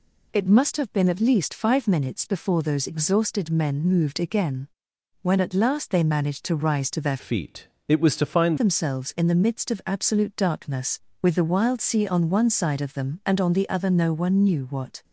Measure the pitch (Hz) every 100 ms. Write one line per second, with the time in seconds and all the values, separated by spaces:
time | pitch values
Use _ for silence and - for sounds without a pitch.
0 | _ _ _ 214 185 214 285 - 262 202
1 | 180 180 233 240 - - 220 269 220 170
2 | 131 - - 190 - 170 151 143 147 156
3 | 156 202 220 - 160 160 151 139 175 185
4 | 151 - 175 214 165 131 139 _ _ _
5 | _ _ 180 190 185 185 233 294 - 180
6 | 160 151 143 143 - 156 156 147 135 -
7 | 143 135 - 110 76 - - _ - 151
8 | 156 - 147 175 170 151 220 - 151 131
9 | 131 - 170 175 220 226 - 214 - 196
10 | - 208 208 - 190 156 - 135 131 -
11 | - - 180 170 165 185 233 254 - 220
12 | 208 180 165 196 233 - 165 139 143 -
13 | 131 165 - 190 175 175 196 185 185 180
14 | 165 156 180 196 202 156 127 135 127 -
15 | _